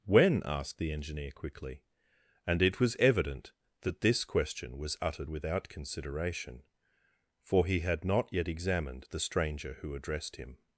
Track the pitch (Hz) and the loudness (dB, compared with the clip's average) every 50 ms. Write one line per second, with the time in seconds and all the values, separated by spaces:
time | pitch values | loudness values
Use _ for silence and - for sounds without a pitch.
0 | _ 98 95 117 170 196 156 98 - - 73 71 71 - - _ 85 78 76 76 | _ 8 8 8 8 8 4 2 0 -2 -4 -4 -4 -8 -8 _ -4 -4 -4 -6
1 | 73 78 76 76 71 69 - - - 76 _ - - 65 65 - _ _ _ _ | -6 -6 -8 -8 -8 -10 -10 -10 -10 -10 _ -10 -12 -12 -12 -12 _ _ _ _
2 | _ _ _ _ _ _ _ _ _ - 85 85 92 95 - - 123 117 - - | _ _ _ _ _ _ _ _ _ 0 4 6 4 4 6 4 2 2 4 4
3 | 120 131 123 101 76 71 67 - - - _ _ _ _ _ _ - 95 82 _ | 4 6 6 4 0 -2 -4 -8 -12 -16 _ _ _ _ _ _ -4 -4 -4 _
4 | - 107 120 - - - - 87 73 73 - - - 62 62 69 76 76 - - | 2 4 4 2 -2 0 0 0 0 0 -4 -10 -10 -10 -8 -8 -6 -6 -6 -4
5 | - 80 - - 76 78 78 76 76 80 85 95 - - - 80 73 - - 85 | -4 -4 -4 -4 -8 -6 -6 -6 -4 -2 -4 -4 -4 -6 -12 -12 -10 -8 -10 -8
6 | 71 71 69 76 85 90 87 - - - 62 65 _ _ _ _ _ _ _ _ | -8 -6 -6 -4 -4 -4 -4 -6 -10 -12 -14 -16 _ _ _ _ _ _ _ _
7 | _ _ _ _ _ _ _ _ _ - 98 92 85 95 95 87 82 92 85 80 | _ _ _ _ _ _ _ _ _ 4 4 4 6 4 2 0 0 0 -2 0
8 | 87 90 95 113 120 - - 90 82 85 82 80 87 95 92 87 76 67 64 67 | 0 0 2 2 0 0 -2 -2 -2 -2 -4 -4 -2 -2 0 0 -2 -4 -8 -12
9 | - _ - 80 - - - 92 80 76 76 73 - 69 67 - - 73 71 69 | -12 _ -6 -6 -6 -2 0 0 0 0 -2 -6 -8 -10 -10 -8 -8 -8 -8 -8
10 | - - 78 73 - - - - 64 64 65 _ _ _ _ | -6 -4 -6 -4 -6 -10 -12 -12 -14 -14 -16 _ _ _ _